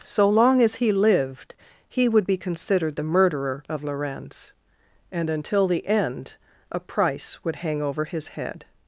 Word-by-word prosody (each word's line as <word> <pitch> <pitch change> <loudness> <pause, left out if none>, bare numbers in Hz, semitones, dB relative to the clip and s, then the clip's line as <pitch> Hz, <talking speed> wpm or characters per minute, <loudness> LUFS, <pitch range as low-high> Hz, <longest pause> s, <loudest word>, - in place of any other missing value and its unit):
So 205 -1 +3
long 240 +5 +6
as 225 -1 +4
he 230 -2 +2
lived 195 -11 +1 0.3
he 250 -1 +2
would 220 -4 +3
be 195 0 +1
considered 175 -3 -2
the - - -4
murderer 150 -5 +1
of 150 -2 -5
Lorenz, 145 -1 -6 0.6
and 170 -3 -2
until 175 +6 +1
the 175 -2 -1
end 200 - -1 0.3
a - - -3
price - - -2
would 165 - -3
hang 155 -3 -3
over 150 +1 -2
his 160 -1 -6
head. - - -8
170 Hz, 160 wpm, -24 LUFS, 150-205 Hz, 0.6 s, long